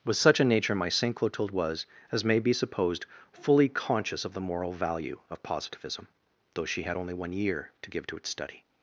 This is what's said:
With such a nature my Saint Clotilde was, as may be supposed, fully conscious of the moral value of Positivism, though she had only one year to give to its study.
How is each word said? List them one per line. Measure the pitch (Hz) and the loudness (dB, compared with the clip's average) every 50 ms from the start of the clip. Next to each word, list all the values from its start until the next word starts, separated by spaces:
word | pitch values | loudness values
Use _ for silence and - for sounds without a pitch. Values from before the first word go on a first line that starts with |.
| _ | _
With | 120 107 | 0 0
such | - - 160 156 - | 6 6 6 8 8
a | 143 | 6
nature | 127 113 110 104 - 107 | 6 6 4 4 2 0
my | 95 87 87 | 0 0 0
Saint | - - 123 117 117 | 0 0 0 -2 0
Clotilde | - 117 107 - - 104 98 | 0 -2 -2 0 -2 -4 -2
was, | 98 92 85 80 80 80 - _ - - - _ | 0 -2 0 0 -2 -6 -8 _ -18 -20 -10 _
as | - 113 101 | -4 0 2
may | 113 113 113 | 4 4 4
be | 110 123 120 | 4 2 2
supposed, | - 131 - - - 95 87 85 78 - _ - - - _ | 2 0 -4 0 0 0 0 0 -2 -8 _ -16 -20 -20 _
fully | _ - - - 143 143 143 131 | _ -6 4 4 6 6 6 4
conscious | 131 - - - 127 110 107 - 101 95 - | 2 -6 -2 0 0 0 0 -2 -6 -6 -6
of | 95 95 | -6 -6
the | 95 | -4
moral | 95 92 87 87 90 90 90 | -4 -2 -2 -2 -4 -4 -2
value | 85 90 82 82 80 78 67 65 - _ _ | -2 -2 -2 -2 -2 -4 -6 -8 -10 _ _
of | 85 - - | -14 -12 -6
Positivism, | - 82 73 - - - - - 67 - - 98 _ _ _ _ _ _ _ _ _ _ | -6 -6 -6 -6 -8 -12 -12 -10 -10 -10 -10 -12 _ _ _ _ _ _ _ _ _ _
though | - 80 | -6 -6
she | - - 92 85 | -4 -6 -6 -4
had | 90 87 | -4 -4
only | 92 90 90 90 | -4 -6 -6 -6
one | 90 90 87 | -6 -6 -6
year | 90 98 104 101 90 73 - - _ _ | -4 -2 -2 -2 -2 -2 -6 -10 _ _
to | - - | -18 -8
give | - 85 71 | -8 -8 -8
to | - 80 | -6 -12
its | 82 - - | -10 -10 -10
study. | - - 76 71 - - _ _ _ _ | -8 -8 -8 -10 -10 -18 _ _ _ _